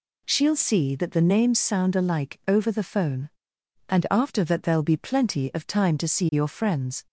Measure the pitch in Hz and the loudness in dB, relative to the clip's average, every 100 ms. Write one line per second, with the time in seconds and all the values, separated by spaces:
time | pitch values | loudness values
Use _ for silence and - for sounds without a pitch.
0 | _ _ - - 294 302 - 208 135 135 | _ _ -6 0 0 0 0 0 0 -2
1 | 175 165 170 202 240 233 - 196 185 185 | -2 2 4 4 2 0 0 0 0 0
2 | 180 160 139 - - 202 214 190 165 208 | 0 -2 -4 -6 0 0 0 -4 -2 -2
3 | 160 131 143 _ _ _ _ _ - 185 | -2 -4 -8 _ _ _ _ _ -2 0
4 | - 214 277 - 160 170 - 160 151 156 | 2 0 0 -2 0 0 2 0 2 0
5 | - 269 240 143 131 170 - 208 190 151 | 0 0 0 -2 -4 -6 -4 0 2 0
6 | 165 - 165 147 151 - 214 151 127 - | -2 0 0 0 -2 -2 -2 -2 -4 -8
7 | _ | _